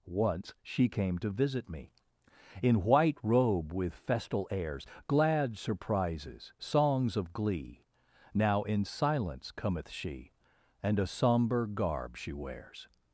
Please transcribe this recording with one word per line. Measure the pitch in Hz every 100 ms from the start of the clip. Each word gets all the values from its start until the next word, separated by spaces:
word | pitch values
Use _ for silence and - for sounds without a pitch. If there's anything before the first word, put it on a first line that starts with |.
Once | - 90 110 85 - -
she | - - 123
came | - 95 90
to | 107
visit | 98 139 131 -
me | 78 - _ _ _ _ _ - 95
In | 123 110
white | 92 139 160 143
robe | 110 120 123 92 76
with | 90 90
festal | - - 120 - 104 95
airs, | 98 80 71 - - -
Glad | 143 156 156 135 107
surprises, | - 101 - 101 90 80 71 57 - _
songs | - 147 147 131 123 104
of | 90
glee; | 95 107 87 62 - _ _ _ _ -
Now | 98 107 101
in | 104 107 98
silence | - 147 151 92 65 -
cometh | - 104 82 -
she, | - 90 65 64 _ _ _ _ _
And | 101 101
a | 92
sombre | - 127 120 117 120 113
garb | 104 92 71 62 65
she | -
wears. | 71 69 60 - - - _ _